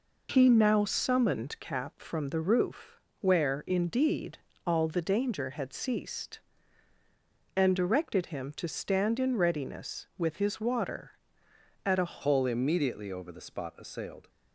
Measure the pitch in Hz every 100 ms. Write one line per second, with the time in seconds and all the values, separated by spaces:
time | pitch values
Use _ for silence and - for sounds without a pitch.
0 | _ _ - 262 254 226 214 214 208 -
1 | - 254 226 120 127 - - 139 135 _
2 | - 160 139 160 160 240 - - - _
3 | _ _ 190 180 139 139 - 180 175 233
4 | 294 160 - - _ _ - 165 160 165
5 | 165 202 262 190 131 143 135 - - 233
6 | - - - - _ _ _ _ _ _
7 | _ _ _ _ _ - 190 185 180 247
8 | 330 190 175 143 135 - 165 - - 190
9 | 208 226 262 240 175 165 127 - - -
10 | - - 165 - 202 - 226 247 190 -
11 | - _ _ _ _ _ _ _ 202 185
12 | 175 - 143 139 131 120 135 170 139 104
13 | 101 92 87 82 - - 85 - 107 -
14 | 98 80 - _ _